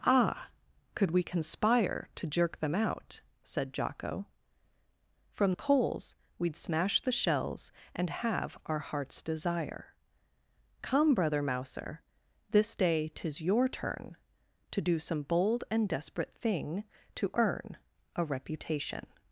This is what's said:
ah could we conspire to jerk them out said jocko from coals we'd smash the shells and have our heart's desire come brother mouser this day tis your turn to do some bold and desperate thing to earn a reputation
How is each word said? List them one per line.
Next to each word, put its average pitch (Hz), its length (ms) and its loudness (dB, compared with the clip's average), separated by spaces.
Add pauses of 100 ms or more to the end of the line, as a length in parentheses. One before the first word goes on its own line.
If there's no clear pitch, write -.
ah - 440 4 (460)
could 170 160 2
we 180 100 4
conspire - 920 0
to - 100 -4
jerk 170 340 0
them 147 140 0
out - 480 -2 (220)
said 143 280 -4
jocko 131 540 -4 (1040)
from 196 240 2
coals - 640 2 (240)
we'd 170 180 0
smash 170 440 0
the 254 120 0
shells - 580 0 (240)
and 180 140 0
have 165 560 -2
our 156 140 -2
heart's - 420 -4
desire 165 760 -4 (840)
come 294 320 4
brother 156 300 2
mouser 135 580 -4 (480)
this 208 260 4
day 160 340 2
tis - 300 -6
your 214 300 2
turn - 480 -6 (540)
to 196 100 0
do 165 180 2
some 156 220 -2
bold 190 500 0
and 220 200 2
desperate - 420 -4
thing 175 520 -2 (320)
to - 180 -2
earn - 420 0 (400)
a 170 80 0
reputation 147 840 -6 (240)